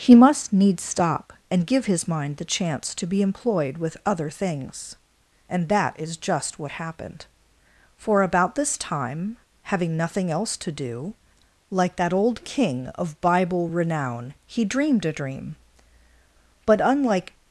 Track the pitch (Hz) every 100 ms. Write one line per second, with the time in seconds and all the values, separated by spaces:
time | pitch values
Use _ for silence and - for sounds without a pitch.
0 | - 240 262 294 - 190 196 175 - -
1 | 170 143 - - _ 180 165 262 - 175
2 | - 160 143 143 156 - 170 139 - -
3 | 175 196 196 196 247 190 139 156 160 -
4 | - 180 151 - 190 147 127 - - -
5 | _ _ _ _ _ 180 165 208 139 -
6 | 160 165 - 156 - - 143 - 165 160
7 | 85 - - _ _ _ _ _ _ _
8 | - 202 190 180 185 285 294 - - 151
9 | 123 147 196 233 _ _ - 190 170 160
10 | 165 202 180 160 - - - 147 127 117
11 | 160 - _ _ _ _ _ 196 180 -
12 | 175 185 220 226 - - 208 127 127 -
13 | 175 151 180 180 180 175 170 170 165 156
14 | 131 120 120 - _ - 208 254 302 233
15 | 160 147 135 135 131 156 _ _ _ _
16 | _ _ _ _ _ _ - 214 180 277
17 | 262 190 - _ _